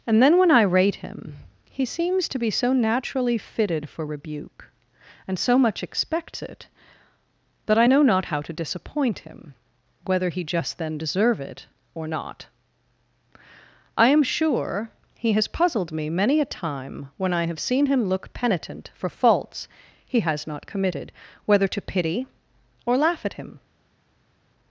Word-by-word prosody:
And 225 0 +5
then, 295 +7 +7
when 365 -2 +6
I 240 - +8
rate 190 0 +4
him, - - -12 0.3
he 270 - -2
seems 345 +7 -1
to 260 - -4
be 235 -2 0
so 245 +4 +1
naturally 245 0 +1
fitted 175 -9 -2
for 160 +1 -7
rebuke, 150 0 -9 0.6
and 190 -1 -3
so 245 +7 +3
much 235 -5 +2
expects 330 +1 -3
it, - - -12 1.0
that 215 +1 +4
I 235 - +7
know 270 +4 +6
not 190 -9 +4
how 150 -3 -2
to 165 - -9
disappoint 190 - -3
him, 160 -3 -18 0.5
whether 185 -1 +1
he 180 +1 -4
just 170 +2 -3
then 155 -2 -4
deserve 195 +7 +1
it, 135 - -11 0.3
or 160 -1 -7
not. 155 0 -7 1.5
I 230 +2 +7
am 300 +2 +6
sure, 255 - -1 0.3
he 230 -1 0
has 215 0 +2
puzzled 225 - 0
me 155 -1 -4
many 210 - +2
a - - +1
time 140 - -7
when 185 -1 -1
I 170 -1 0
have 165 -2 -5
seen 270 - +2
him 270 -4 +2
look 190 0 -3
penitent 225 -9 -3
for - - -4
faults - - +1 0.4
he 245 - +1
has 155 -7 -1
not 150 -2 -9
committed, 195 -3 -3 0.3
whether 200 -2 +5
to 205 - -4
pity 185 +9 -2 0.6
or 245 +1 +2
laugh 320 +3 +1
at - - -3
him. - - -13
205 Hz, 160 wpm, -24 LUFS, 165-255 Hz, 1.5 s, I